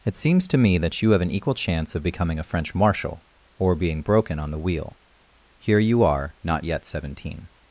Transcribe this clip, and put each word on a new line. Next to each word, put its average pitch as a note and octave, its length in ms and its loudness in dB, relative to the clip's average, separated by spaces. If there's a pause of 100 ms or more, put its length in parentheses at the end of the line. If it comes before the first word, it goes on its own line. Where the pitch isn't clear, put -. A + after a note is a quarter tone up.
It G#2+ 120 -4
seems F3+ 320 4
to C#3+ 100 2
me G#2 220 6
that E2 220 -2
you A2 100 4
have G2 100 4
an F2+ 80 0
equal - 240 -2
chance E2 400 -4
of E2 80 -4
becoming E2 380 -2
a D#2 40 -6
French D#2+ 300 -4
marshal, F#2 500 0 (360)
or F#2 160 2
being D#2+ 260 -2
broken G#2 380 0
on D2+ 100 -6
the D2+ 100 -6
wheel. E2 380 -4 (640)
Here G#2+ 200 2
you A2+ 220 2
are, D2 320 2 (100)
not E2 200 -2
yet D#2+ 220 -4
seventeen. D2 640 -8 (200)